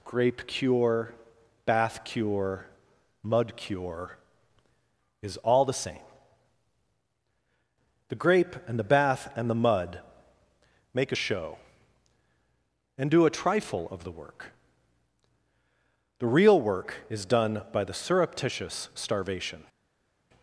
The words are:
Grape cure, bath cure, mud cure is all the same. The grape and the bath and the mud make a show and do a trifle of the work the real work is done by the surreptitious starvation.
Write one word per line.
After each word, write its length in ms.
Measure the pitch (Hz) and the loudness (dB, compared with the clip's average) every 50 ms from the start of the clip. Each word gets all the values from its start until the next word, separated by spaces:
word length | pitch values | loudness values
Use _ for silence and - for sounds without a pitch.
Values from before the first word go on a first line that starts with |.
| _ | _
Grape 440 | - - 120 123 123 123 - - | -4 0 2 2 2 2 -2 -12
cure, 640 | - - - 135 131 123 120 120 117 113 113 113 - - - - - _ _ _ _ _ _ _ | -10 -6 -2 0 2 2 2 2 2 2 0 -2 -6 -12 -20 -20 -20 _ _ _ _ _ _ _
bath 380 | - 113 113 113 110 - - - | 0 2 2 2 0 -2 -10 -14
cure, 640 | - - 123 110 104 101 101 95 95 95 95 - - - _ _ _ _ _ _ _ _ _ - | -8 -4 -4 -2 -2 -2 -2 -2 -4 -4 -8 -10 -18 -20 _ _ _ _ _ _ _ _ _ -4
mud 320 | 107 113 117 117 110 - | 0 2 2 2 0 -6
cure 640 | - - - 104 90 90 90 82 85 92 - - _ _ _ _ _ _ _ _ _ _ _ _ _ _ _ _ _ _ _ _ _ | -14 -10 -8 -8 -6 -6 -8 -8 -10 -12 -14 -14 _ _ _ _ _ _ _ _ _ _ _ _ _ _ _ _ _ _ _ _ _
is 160 | - 101 87 | -12 -12 -12
all 280 | - - 113 123 135 139 | -4 0 2 4 4 4
the 80 | 131 127 | 2 -2
same. 260 | - - 90 78 - - - - - _ _ _ _ _ _ _ _ _ _ _ _ _ _ _ _ _ _ _ _ _ _ _ _ _ _ _ _ _ _ _ _ _ _ _ _ _ _ | -6 -8 -10 -12 -14 -20 -20 -20 -20 _ _ _ _ _ _ _ _ _ _ _ _ _ _ _ _ _ _ _ _ _ _ _ _ _ _ _ _ _ _ _ _ _ _ _ _ _ _
The 60 | 123 | -10
grape 400 | 110 - 170 180 185 170 175 - - - | 0 4 4 6 6 4 2 -4 -14 -10
and 100 | - 117 | -6 -4
the 60 | 113 104 | -4 2
bath 480 | 101 143 143 143 139 131 - - - - | 4 4 6 6 4 0 -2 -4 -10 -6
and 140 | 113 117 117 | -4 -2 0
the 60 | 113 | 0
mud 460 | 113 117 117 107 92 87 87 87 - - - - - _ _ _ _ _ _ _ _ _ _ _ _ _ _ _ | 4 4 4 4 2 0 -6 -10 -16 -16 -20 -20 -20 _ _ _ _ _ _ _ _ _ _ _ _ _ _ _
make 180 | 127 135 - | -2 -2 -2
a 40 | |
show 460 | 131 - - - 107 92 82 76 76 - - - _ _ _ _ _ _ _ _ _ _ _ _ _ _ _ _ _ _ _ _ _ _ _ _ _ | -2 -6 -2 -4 -4 -4 -4 -10 -12 -16 -20 -20 _ _ _ _ _ _ _ _ _ _ _ _ _ _ _ _ _ _ _ _ _ _ _ _ _
and 140 | - 135 151 | -6 -2 4
do 160 | 156 170 165 | 4 6 6
a 40 | 151 | 4
trifle 560 | - - - 175 202 214 - - - 92 85 85 | 2 0 -2 0 0 0 -4 -4 -6 -6 -6 -8
of 140 | 95 90 85 | -12 -12 -12
the 60 | 92 | -12
work 420 | 82 82 73 - - - - - _ _ _ _ _ _ _ _ _ _ _ _ _ _ _ _ _ _ _ _ _ _ _ _ _ _ _ _ _ _ _ _ _ _ | -12 -12 -16 -18 -18 -20 -20 -20 _ _ _ _ _ _ _ _ _ _ _ _ _ _ _ _ _ _ _ _ _ _ _ _ _ _ _ _ _ _ _ _ _ _
the 80 | 123 | 0
real 340 | 117 123 160 202 214 208 160 | 4 4 8 8 8 8 8
work 340 | 117 104 95 92 - - - - - - | 4 0 -2 -2 -4 -10 -12 -14 -10 -10
is 160 | 110 104 98 | -8 -8 0
done 380 | 90 120 117 113 107 110 101 - - | 2 4 4 4 2 -2 -4 -6 -4
by 140 | - 107 98 | -2 -2 -2
the 80 | 101 | -2
surreptitious 960 | 98 - - - 175 185 170 156 - - - 123 - - 98 82 - - - - | -6 -10 -2 0 2 2 2 0 -2 -6 -6 -6 -4 -6 -8 -10 -10 -12 -12 -12
starvation. 680 | - - - - 113 101 95 95 95 90 - - - 78 78 _ _ _ _ _ _ _ _ _ _ _ _ _ _ _ | -12 -14 -6 -4 -4 -2 -2 -4 -6 -6 -6 -10 -10 -12 -20 _ _ _ _ _ _ _ _ _ _ _ _ _ _ _